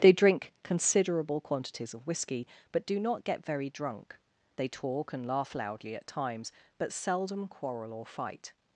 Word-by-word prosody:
They 190 - +15
drink 190 +1 +7
considerable 170 -4 +4
quantities 130 -5 -4
of 115 +4 -13
whiskey, 135 -7 -1 0.2
but 170 - 0
do 200 +1 +2
not 230 +2 0
get - - -1
very 140 -3 -1
drunk; 140 -6 -6 0.4
they 130 - 0
talk 140 +4 -3
and 125 -3 -4
laugh 135 +1 0
loudly 110 +1 -5
at - - -10
times, 120 -5 -3 0.3
but - - -1
seldom 190 +2 -1
quarrel 120 - -6
or 115 +1 -8
fight. - - -7
140 Hz, 165 wpm, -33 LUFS, 120-180 Hz, 0.4 s, They